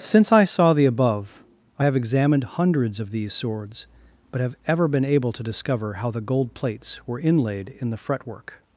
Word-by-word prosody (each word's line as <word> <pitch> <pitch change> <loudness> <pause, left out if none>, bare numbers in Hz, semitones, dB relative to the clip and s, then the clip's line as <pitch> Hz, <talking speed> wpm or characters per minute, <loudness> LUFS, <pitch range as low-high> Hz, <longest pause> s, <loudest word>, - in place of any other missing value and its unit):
Since 215 -2 +5
I 220 -2 +9
saw 175 -2 +5
the 145 -2 +4
above 115 -6 0 0.3
I 140 - +1
have 140 -1 +3
examined 135 +3 +2
hundreds 130 - 0
of 105 -3 -7
these 105 -2 -5
swords, 110 -2 -6 0.4
but 130 - -5
have 125 0 -3
ever 165 +1 +2
been 140 -2 +1
able 135 -4 +1
to 120 - -11
discover 110 -1 -4
how 120 +2 -5
the 115 0 -6
gold 130 +2 -2
plates 120 -5 -6
were 120 0 -5
inlaid 135 - 0
in 120 -3 -4
the 115 - -6
fretwork. - - -8
125 Hz, 190 wpm, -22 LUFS, 110-145 Hz, 0.4 s, I